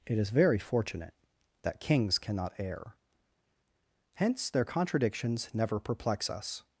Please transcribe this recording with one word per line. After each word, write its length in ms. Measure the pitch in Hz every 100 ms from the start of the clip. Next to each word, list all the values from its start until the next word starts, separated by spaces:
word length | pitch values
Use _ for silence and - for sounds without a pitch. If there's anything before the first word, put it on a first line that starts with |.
It 120 | - 110
is 120 | 101
very 300 | 120 180 107
fortunate 540 | - 123 107 85 85 _ _ _ _ _
that 180 | 85 -
kings 380 | - 147 107 95
cannot 360 | - 101 90 -
err. 380 | 95 85 - - _ _ _ _ _ _ _ _ _ _ _
Hence 340 | - 208 254 -
their 160 | 131
contradictions 840 | 120 165 180 156 117 - 117 117 -
never 260 | 110 110 107
perplex 500 | - 120 120 101 -
us. 340 | 92 - - _ _